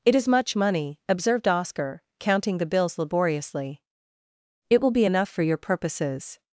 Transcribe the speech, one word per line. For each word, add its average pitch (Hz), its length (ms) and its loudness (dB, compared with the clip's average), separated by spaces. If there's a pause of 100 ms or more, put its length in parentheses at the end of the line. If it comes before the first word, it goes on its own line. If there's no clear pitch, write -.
"It 240 120 6
is 262 120 2
much 254 280 2
money," 175 520 -2
observed 226 400 0
Oscar, 175 540 -2 (180)
counting 196 380 0
the 170 80 0
bills 180 320 0
laboriously. 151 840 -4 (840)
"It 240 120 6
will 262 100 2
be 233 140 4
enough 190 260 2
for - 140 -2
your 160 140 2
purposes. 156 800 -6 (160)